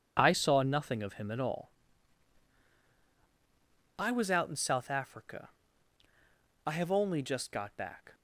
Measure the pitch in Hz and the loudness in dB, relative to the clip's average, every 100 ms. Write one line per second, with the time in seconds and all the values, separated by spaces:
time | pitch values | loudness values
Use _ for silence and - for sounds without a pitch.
0 | _ - 139 180 - 139 135 143 - 117 | _ 4 4 6 4 4 4 0 -2 -4
1 | 101 - 104 117 123 - - _ _ _ | -4 -6 -6 -4 -2 -4 -10 _ _ _
2 | _ _ _ _ _ _ _ _ _ _ | _ _ _ _ _ _ _ _ _ _
3 | _ _ _ _ _ _ _ _ _ - | _ _ _ _ _ _ _ _ _ -6
4 | 214 247 196 180 - 151 - 131 - 139 | -2 0 2 2 0 -4 0 0 0 -4
5 | 131 113 - - - _ _ _ _ _ | -4 -14 -14 -16 -16 _ _ _ _ _
6 | _ _ _ _ _ _ - 156 170 196 | _ _ _ _ _ _ -4 -2 2 2
7 | 202 160 131 127 - 113 101 - 95 - | 2 -2 -2 -4 -4 -6 -8 -8 -10 -10
8 | - - | -20 -20